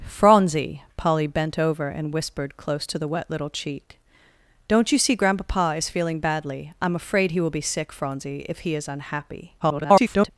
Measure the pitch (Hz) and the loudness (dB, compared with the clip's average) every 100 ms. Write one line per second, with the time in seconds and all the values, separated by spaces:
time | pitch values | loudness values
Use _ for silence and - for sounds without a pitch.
0 | - - 202 214 190 151 131 151 - - | -14 4 8 8 6 0 -4 -10 -14 -2
1 | 170 156 151 160 156 160 160 156 143 151 | 0 2 0 -2 -2 0 0 0 -4 -4
2 | 151 160 - - 139 - - 143 - 156 | -4 -4 -6 -6 -8 -8 -6 -6 -4 -6
3 | 151 156 - 156 147 - 156 139 _ - | -4 -4 -6 -6 -6 -8 -8 -10 _ -20
4 | _ _ _ _ _ _ - 214 226 285 | _ _ _ _ _ _ 2 2 4 2
5 | - 233 196 190 - 196 170 156 - 180 | 2 2 2 2 -2 0 0 0 -4 -2
6 | 170 160 156 156 143 135 147 - 180 175 | -2 -2 -2 -2 -6 -10 -12 -4 -2 -2
7 | - 202 190 175 165 151 - - 151 - | 0 0 2 0 -2 -2 -4 -4 -6 -6
8 | 143 135 139 139 139 165 175 151 151 143 | -6 -6 -8 -10 -8 -6 -4 -4 -4 -10
9 | 139 147 - - 170 _ 156 143 147 - | -6 -8 -8 -16 -16 _ 0 0 4 6
10 | 226 196 208 | 6 2 2